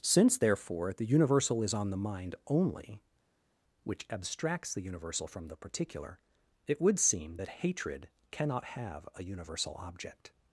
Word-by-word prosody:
Since 250 +8 +7
therefore 95 -3 +1
the 115 - -4
universal 140 -2 +5
is 110 +1 0
on 105 -1 -2
the 95 - -4
mind 95 -3 -6
only, 145 - 0 0.8
which - - -7
abstracts 160 - -3
the 100 - -6
universal 85 -3 -5
from 80 - -12
the 80 - -13
particular, - - -8 0.5
it 145 +1 0
would 190 +1 +5
seem 80 +1 +4
that 95 +1 -10
hatred 180 +1 -4 0.2
cannot 145 -5 -2
have 100 - -10
a 95 - -11
universal 85 -4 -5
object. 90 -1 -13
105 Hz, 150 wpm, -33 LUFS, 90-145 Hz, 0.8 s, Since